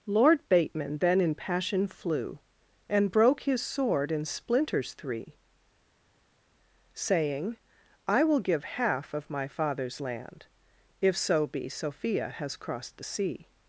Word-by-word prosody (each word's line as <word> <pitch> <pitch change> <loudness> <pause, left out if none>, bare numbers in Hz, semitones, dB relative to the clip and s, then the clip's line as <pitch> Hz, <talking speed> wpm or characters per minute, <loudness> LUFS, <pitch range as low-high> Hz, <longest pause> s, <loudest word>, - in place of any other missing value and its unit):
Lord 250 +11 +7
Bateman 155 -5 +2
then 180 +4 +4
in 160 -4 +2
passion 185 +3 0
flew, 170 -6 -4 0.5
And 205 -1 +3
broke 235 +7 +6
his 265 -3 +1
sword 230 - 0
in 155 -1 -1
splinters 245 - 0
three, - - -7 1.6
Saying, 165 +3 0 0.5
"I - - +5
will 310 -3 +4
give 165 - 0
half 210 - -1
of 150 0 -5
my 140 -3 -3
father's 140 -2 -3
land, 125 -5 -8 0.6
If 190 -1 +4
so 160 -6 +3
be - - -6
Sophia 155 +8 -3
has 145 -4 -6
crossed - - -8
the - - -16
sea." - - -4
175 Hz, 130 wpm, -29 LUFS, 150-215 Hz, 1.6 s, Lord